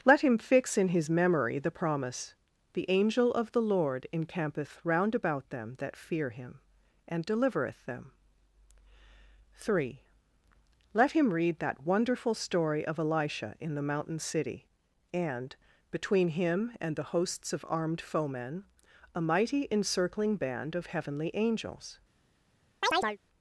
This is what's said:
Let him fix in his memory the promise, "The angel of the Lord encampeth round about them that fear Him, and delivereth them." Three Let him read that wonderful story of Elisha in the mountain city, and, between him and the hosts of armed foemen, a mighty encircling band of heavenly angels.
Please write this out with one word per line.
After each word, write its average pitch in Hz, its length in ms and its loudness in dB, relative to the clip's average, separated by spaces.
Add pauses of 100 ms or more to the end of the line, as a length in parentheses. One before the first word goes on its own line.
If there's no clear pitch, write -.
Let 277 180 10
him 247 180 4
fix - 400 4
in 190 80 4
his 165 240 2
memory 160 480 4
the 147 100 -2
promise, 143 640 -4 (400)
"The - 160 -4
angel 220 460 4
of 233 160 -2
the 240 100 2
Lord 170 500 0
encampeth 156 720 -4
round 175 300 2
about 160 380 -2
them 117 260 -8
that - 180 -6
fear 151 360 -4
Him, 123 280 -16 (480)
and 170 160 -4
delivereth 214 600 -2
them." 123 260 -10 (1400)
Three 143 480 -2 (920)
Let 240 160 4
him 294 200 4
read 165 280 2
that 135 240 -4
wonderful 226 500 0
story 160 500 0
of 156 140 -4
Elisha 156 600 -2
in 156 160 -6
the 143 80 -4
mountain 147 340 -4
city, 151 480 -4 (480)
and, 139 420 -4 (360)
between 180 380 2
him 180 520 0
and 156 140 -4
the 151 180 -6
hosts - 400 -2
of 170 160 -6
armed 160 320 -2
foemen, 143 640 -4 (480)
a 175 80 -4
mighty 208 480 0
encircling 208 680 0
band 131 380 -4
of 175 140 -6
heavenly 151 480 -4
angels. 214 640 -4 (1400)